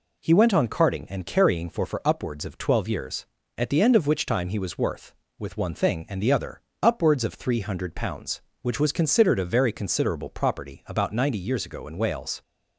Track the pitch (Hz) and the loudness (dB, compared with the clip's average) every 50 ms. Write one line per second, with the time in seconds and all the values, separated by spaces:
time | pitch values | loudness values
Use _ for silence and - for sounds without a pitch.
0 | _ _ _ _ _ - 165 185 226 233 214 165 127 110 - - 170 135 85 73 | _ _ _ _ _ 4 6 6 6 6 6 4 2 2 2 2 4 4 4 -2
1 | - - 98 95 92 - - 190 196 147 92 82 85 82 - - 92 - - - | -6 -6 -6 -6 -6 -2 2 4 4 4 4 2 -2 -4 -2 -2 -2 -2 -4 0
2 | - 147 160 - - 80 76 76 - - - _ - - 131 113 92 107 110 80 | 0 0 0 0 -4 -6 -6 -6 -8 -10 -8 _ 0 2 2 2 2 0 -2 -4
3 | 67 65 - - - _ _ _ _ _ _ - 120 - 147 147 202 247 247 202 | -4 -6 -10 -12 -12 _ _ _ _ _ _ -6 -2 0 2 4 4 6 6 4
4 | 147 143 156 151 - - 120 95 87 90 101 104 95 90 - - 123 92 76 - | 4 2 0 0 0 -2 -2 -2 0 -2 -2 -2 -2 -4 -2 -2 -2 -2 -2 -6
5 | - - _ _ _ _ _ _ 107 95 - 107 101 87 85 - - 170 95 80 | -14 -20 _ _ _ _ _ _ -8 -6 -4 -2 -2 -2 -2 0 0 0 0 -2
6 | 80 - 98 95 101 120 143 110 76 67 - - _ _ _ _ - 226 240 _ | -6 -6 -4 0 2 2 2 0 0 -6 -10 -14 _ _ _ _ 2 2 2 _
7 | 170 156 151 131 117 98 - - - 131 123 117 95 107 98 87 90 87 - - | 2 2 2 2 0 -4 -4 -4 -2 -2 -2 -2 -2 -2 -4 -4 -4 -4 -4 -4
8 | 120 95 78 - - - - - _ _ _ _ - 120 117 - 147 147 - - | -4 -4 -4 -8 -8 -10 -10 -10 _ _ _ _ -6 -4 0 0 -2 0 2 0
9 | 165 147 - - 220 190 127 98 90 87 101 123 135 117 - - 104 92 - - | 0 2 2 2 2 2 2 0 0 0 0 0 0 0 -2 -4 -6 -4 -2 -2
10 | - 107 87 73 76 71 _ - 139 131 - - 71 71 69 - _ - 95 107 | -2 -2 -2 -4 -8 -10 _ -2 -2 -2 -2 -4 -10 -12 -14 -16 _ -6 -2 -2
11 | 101 - 101 113 131 147 117 98 87 104 131 120 - - 76 71 65 73 80 92 | -2 -2 -2 -2 -2 -2 -2 -4 -4 -4 -4 -4 -4 -8 -10 -10 -10 -10 -4 -2
12 | 110 101 78 67 69 - - - _ _ _ _ _ _ _ | -2 -2 -2 -4 -6 -10 -12 -12 _ _ _ _ _ _ _